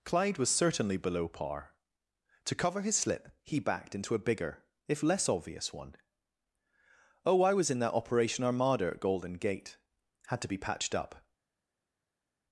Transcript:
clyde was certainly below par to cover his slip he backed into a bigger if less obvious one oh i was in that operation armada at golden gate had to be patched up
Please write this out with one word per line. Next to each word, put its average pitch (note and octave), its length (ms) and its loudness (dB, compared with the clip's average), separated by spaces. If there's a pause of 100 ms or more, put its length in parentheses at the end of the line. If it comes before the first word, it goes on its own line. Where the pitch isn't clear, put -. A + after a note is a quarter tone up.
clyde F#3+ 340 2
was B2+ 120 2
certainly A#2+ 480 2
below F2 300 0
par D2 480 -8 (720)
to - 100 -2
cover F3 260 0
his G#2+ 160 0
slip - 320 0 (140)
he D3+ 160 -2
backed G2 360 -2
into G2+ 200 -2
a G#2+ 40 0
bigger F#2+ 440 -2 (240)
if D3+ 160 -2
less F3 260 2
obvious E2 420 -4
one C#2 240 -12 (1300)
oh F#3 180 6
i F#3+ 100 6
was F#3 160 2
in B2+ 100 0
that A#2 140 2
operation A#2 500 2
armada B2 440 2
at D#2+ 120 -4
golden F2+ 340 -2
gate G2 440 -4 (500)
had - 140 -4
to - 60 -8
be G2 100 -2
patched - 380 -4
up - 320 -6 (1200)